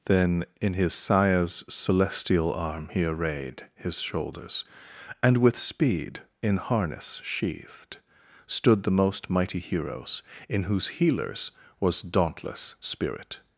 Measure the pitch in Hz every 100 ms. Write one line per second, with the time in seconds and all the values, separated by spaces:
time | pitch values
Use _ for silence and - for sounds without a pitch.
0 | - 95 90 87 - _ 104 92 87 -
1 | - 98 98 92 85 - - - - 92
2 | 95 - - 90 82 - 82 80 82 98
3 | 82 80 82 73 65 65 - _ 92 -
4 | - 85 73 71 62 - - - - -
5 | - - 123 123 120 - - - 143 87
6 | - - - _ 110 95 - 117 85 58
7 | - - - - 98 - - - - -
8 | _ _ _ - - - 127 107 95 95
9 | 98 - - 90 90 92 - 87 76 60
10 | - - - - - 104 87 101 - -
11 | 170 110 - - - _ - _ 95 82
12 | 87 95 82 - 65 - - - - -
13 | 73 50 - - _